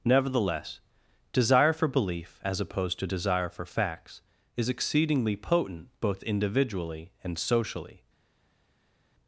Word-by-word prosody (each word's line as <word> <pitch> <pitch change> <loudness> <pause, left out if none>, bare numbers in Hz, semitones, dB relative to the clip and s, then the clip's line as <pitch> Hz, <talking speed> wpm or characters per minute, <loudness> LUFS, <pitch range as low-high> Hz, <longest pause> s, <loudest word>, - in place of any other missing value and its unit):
Nevertheless, 130 -4 +2 0.5
desire 130 +5 +6
for 160 0 +1
belief, 90 - -2
as 95 +1 -1
opposed 90 -1 -2
to 95 - -2
desire 90 -1 0
for - - -9
facts, - - -4 0.4
is 120 0 0
exceedingly 130 -4 +2
potent 100 - -1
both 100 -4 -1
individually 100 -6 -1
and 90 -3 -5
socially. 115 +3 -1
105 Hz, 110 wpm, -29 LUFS, 90-130 Hz, 0.5 s, desire